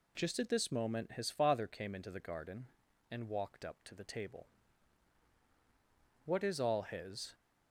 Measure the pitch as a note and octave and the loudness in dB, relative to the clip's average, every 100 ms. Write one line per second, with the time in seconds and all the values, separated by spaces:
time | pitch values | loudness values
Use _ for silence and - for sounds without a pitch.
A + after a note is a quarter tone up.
0 | _ - E3+ - A#3 A#3 - B2+ A2+ A2+ | _ -2 0 0 2 2 2 2 2 0
1 | A2 - - - D3 C3 G#2 - G#2 F#2+ | -2 -4 -4 4 6 6 2 -2 -4 -4
2 | F#2+ F#2 - E2 D#2 G#2+ B2+ - _ _ | -6 -6 -4 -4 -4 -8 -10 -16 _ _
3 | _ A#2+ A2 G#2 G2 - E2+ - - G2 | _ -6 0 0 0 -4 -8 -8 -14 -12
4 | G2 A#2+ G2 - - - _ _ _ _ | -6 -4 -4 -8 -16 -20 _ _ _ _
5 | _ _ _ _ _ _ _ _ _ _ | _ _ _ _ _ _ _ _ _ _
6 | - _ - F#3 G3+ D#3 A#2+ A2 G2 G2 | -20 _ 0 2 2 4 4 4 2 -6
7 | F2+ G#2 - - _ _ _ | -6 -6 -8 -10 _ _ _